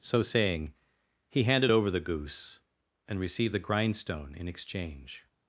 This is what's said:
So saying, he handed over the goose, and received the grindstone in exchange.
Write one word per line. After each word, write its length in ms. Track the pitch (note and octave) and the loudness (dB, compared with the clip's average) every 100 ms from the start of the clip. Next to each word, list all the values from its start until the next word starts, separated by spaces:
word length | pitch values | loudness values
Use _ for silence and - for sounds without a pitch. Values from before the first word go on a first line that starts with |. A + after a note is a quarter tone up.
So 200 | - A#2+ | 2 2
saying, 540 | G#2+ A#2 G2+ E2 D#2 - _ _ _ _ _ | 4 2 2 0 -4 -10 _ _ _ _ _
he 140 | C#3+ | 2
handed 280 | A#2 C3 B2+ | 4 4 6
over 220 | A2+ G2+ | 6 4
the 80 | F2+ | 0
goose, 640 | F2 D#2+ D2 - - - _ _ _ _ - | -2 -4 -6 -10 -14 -18 _ _ _ _ -8
and 100 | G2 | -4
received 360 | F#2 - A2+ | -4 0 0
the 60 | G2 | -2
grindstone 760 | F#2 G#2+ A2 G#2+ - D#2+ C#2+ | 0 2 2 -2 -6 -8 -8
in 140 | D2 F2 | -8 -8
exchange. 760 | E2+ - G2 E2 C#2+ C2 - _ _ | -8 -8 -8 -8 -10 -16 -18 _ _